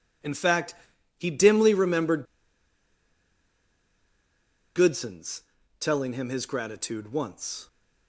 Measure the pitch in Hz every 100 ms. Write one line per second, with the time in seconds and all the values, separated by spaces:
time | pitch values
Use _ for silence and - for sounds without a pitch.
0 | _ _ 147 143 180 170 - - _ _
1 | _ _ 175 139 202 214 220 196 185 170
2 | 160 160 131 _ _ _ _ _ _ _
3 | _ _ _ _ _ _ _ _ _ _
4 | _ _ _ _ _ _ _ - 180 139
5 | 117 87 - - _ _ _ _ 156 147
6 | 131 123 123 131 - 127 110 107 - 110
7 | 104 143 117 - - - - _ _ _